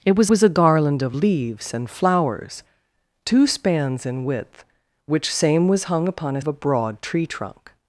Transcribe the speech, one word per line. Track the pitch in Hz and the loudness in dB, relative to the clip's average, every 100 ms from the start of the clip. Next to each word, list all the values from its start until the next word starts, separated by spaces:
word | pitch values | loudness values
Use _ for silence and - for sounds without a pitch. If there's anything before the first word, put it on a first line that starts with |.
It | - | 2
was | 196 202 | 2 4
was | 214 | 4
a | 214 | 4
garland | 170 165 156 147 143 | 4 4 4 2 0
of | 131 | -2
leaves | 135 208 170 120 107 - | 0 0 0 -4 -8 -8
and | 120 120 | -8 -8
flowers | - 185 180 147 104 - - _ _ _ _ _ _ | -2 0 2 0 -4 -10 -18 _ _ _ _ _ _
two | - 247 277 | 0 4 4
spans | - 202 160 139 127 131 | 2 0 0 0 -4 -6
in | 127 | -6
width, | 131 127 - - _ _ _ _ - | -4 -6 -8 -18 _ _ _ _ -4
which | 151 - | -2 -2
same | - 156 160 175 | 0 2 4 2
was | 196 | 0
hung | - 165 180 | 0 -2 -2
upon | - 147 139 | -4 -6 -4
a | |
of | 143 | -4
a | |
broad | 139 143 131 110 104 | -4 -2 0 -2 -8
tree | - 170 165 | -6 -4 -4
trunk. | - 98 - - _ | -8 -12 -12 -20 _